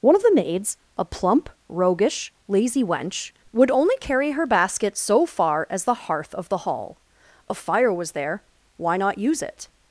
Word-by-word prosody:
One 285 - +7
of 405 - +2
the 470 -4 +7
maids, 200 - +1 0.2
a - - -2
plump, 300 - +1 0.2
roguish, 180 - +1
lazy 230 +6 +2
wench, 175 -2 -4 0.2
would 260 +3 +6
only 280 - +4
carry 275 +2 0
her 325 +3 -1
basket 200 +3 +2
so 210 +12 +3
far 160 - 0
as 190 -1 -4
the 245 -1 -1
hearth - - -4
of - - -9
the - - -3
hall. - - -5 0.5
A - - -4
fire 245 -5 +1
was 175 -2 -5
there, 155 +7 -5 0.3
why 170 +1 0
not 195 +1 0
use 285 +8 0
it? 305 -1 -11
210 Hz, 180 wpm, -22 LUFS, 180-275 Hz, 0.5 s, One